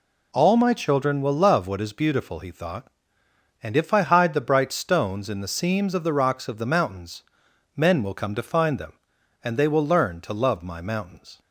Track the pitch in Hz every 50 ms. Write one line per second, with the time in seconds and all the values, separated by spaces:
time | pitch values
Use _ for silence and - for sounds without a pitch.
0 | _ _ _ _ _ _ - 123 147 185 226 233 240 240 240 240 - - 143 139
1 | 131 147 143 143 139 143 143 147 190 208 165 110 90 95 98 95 107 107 - -
2 | 151 156 143 127 - - 87 78 87 92 85 - 87 85 87 113 - _ _ _
3 | _ _ _ _ _ _ _ _ _ _ _ _ - 113 107 143 160 - 220 208
4 | 175 - 175 180 180 170 147 147 120 - 139 135 135 - - - - - 185 165
5 | 120 95 95 104 98 113 104 98 101 95 - - 170 175 185 196 202 196 180 180
6 | 156 170 147 143 131 131 131 - - - 113 107 113 120 156 175 165 110 92 92
7 | 87 85 - - _ _ _ _ _ _ _ _ _ _ _ 139 151 175 190 147
8 | 104 98 98 - 113 101 104 117 - - - 165 160 160 139 101 85 - _ _
9 | _ _ _ _ _ _ _ _ _ 120 117 120 147 156 147 156 147 143 175 170
10 | 135 95 85 85 - - 107 104 127 131 110 85 87 90 85 85 87 101 110 110
11 | 95 85 - - _ - - _ _ _